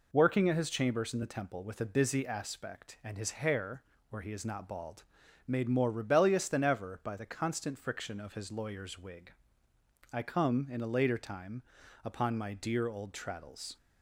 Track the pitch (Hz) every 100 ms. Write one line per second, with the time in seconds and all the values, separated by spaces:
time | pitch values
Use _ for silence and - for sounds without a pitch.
0 | _ 139 170 208 185 165 156 - 127 113
1 | 113 117 113 - 95 90 101 - 110 135
2 | 131 135 131 107 - - 101 95 - -
3 | 110 101 110 - 156 131 95 131 _ _
4 | _ 107 95 107 110 101 92 95 80 95
5 | - _ - - - 127 123 127 123 110
6 | 110 147 196 190 - 143 139 127 92 92
7 | 110 104 110 - 160 - 156 135 - -
8 | - 104 104 - 101 107 107 98 92 92
9 | 92 85 90 - _ _ _ _ _ _
10 | - 120 120 175 151 123 139 120 113 120
11 | 135 117 - 95 92 120 - - - -
12 | 113 - 120 113 104 98 110 117 117 104
13 | 101 - - 87 73 65 - - _ _